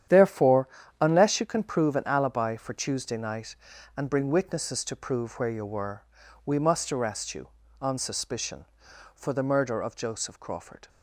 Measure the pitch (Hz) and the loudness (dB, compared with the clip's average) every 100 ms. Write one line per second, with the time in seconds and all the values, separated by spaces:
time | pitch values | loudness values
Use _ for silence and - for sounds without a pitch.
0 | _ 180 196 - 135 131 131 - - _ | _ 8 8 6 6 6 2 -14 -20 _
1 | 156 165 208 - 226 220 208 - 156 139 | 4 6 6 2 -4 -4 -2 0 2 0
2 | - 139 135 120 113 113 - 120 - 135 | 0 0 0 -2 -4 -4 -10 -8 -4 -4
3 | - 113 110 110 110 - - - - - | -4 -6 -6 -8 -10 -20 -20 -20 -14 -8
4 | 139 139 139 170 190 165 - 127 - 131 | -2 0 2 0 0 -8 -6 -8 -8 -10
5 | - 127 117 - 117 113 104 104 101 104 | -4 -4 -4 -6 -6 -4 -8 -6 -6 -8
6 | _ _ - - - 143 156 170 - 135 | _ _ -20 -12 -4 0 2 0 -2 -2
7 | 113 101 - - 64 _ _ - 135 131 | -4 -4 -10 -12 -14 _ _ -8 -4 -4
8 | - - - 117 - 69 78 _ - - | -6 -6 -6 -6 -8 -10 -18 _ -20 -20
9 | - _ - 135 135 139 127 113 104 - | -20 _ -4 -2 0 0 0 -4 -6 -6
10 | 120 110 - - - 87 - - - _ | -8 -6 -10 -10 -10 -10 -12 -20 -20 _